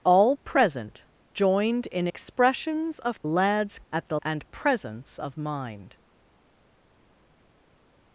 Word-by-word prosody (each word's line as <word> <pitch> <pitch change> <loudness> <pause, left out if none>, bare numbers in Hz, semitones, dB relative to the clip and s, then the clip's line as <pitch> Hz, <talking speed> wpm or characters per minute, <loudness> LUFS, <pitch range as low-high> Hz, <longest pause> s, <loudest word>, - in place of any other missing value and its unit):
All 200 +10 +7
present 155 - 0 0.3
joined 205 +5 +2
in 180 -1 -2
expressions 310 - 0
of 235 -8 -4
lad's 200 +5 +1
at 165 +2 -3
the 155 -2 -1
and 155 -1 -5
presence 135 - -2
of 140 - -8
mind. 135 -10 -8
190 Hz, 95 wpm, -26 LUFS, 150-240 Hz, 0.3 s, All